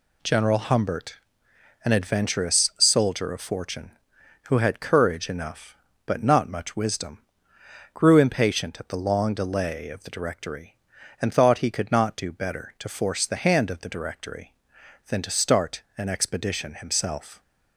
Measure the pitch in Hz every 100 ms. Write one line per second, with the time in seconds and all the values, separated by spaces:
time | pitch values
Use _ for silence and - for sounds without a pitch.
0 | _ _ - 117 110 110 - 123 98 82
1 | - - _ _ _ _ _ _ 117 107
2 | 90 104 104 - 87 - - _ - 123
3 | 104 87 87 90 - 95 87 - 85 _
4 | _ _ - _ - 127 113 - - 156
5 | 110 82 - 90 78 - - _ _ _
6 | - - 117 147 85 90 - - 107 -
7 | 82 - _ _ _ _ - - - -
8 | 160 156 135 - 110 - 85 - - 92
9 | 95 101 107 101 92 95 87 78 76 76
10 | - - 85 - 82 76 82 _ _ -
11 | - - 113 - 127 120 120 - 101 117
12 | 110 - 92 87 95 85 - _ 107 -
13 | 101 90 - 98 175 170 101 87 92 87
14 | 80 - - - - _ _ - - -
15 | _ 101 87 - - 113 82 - _ -
16 | 98 92 - 92 101 - 76 76 87 -
17 | 90 76 - - _ _ _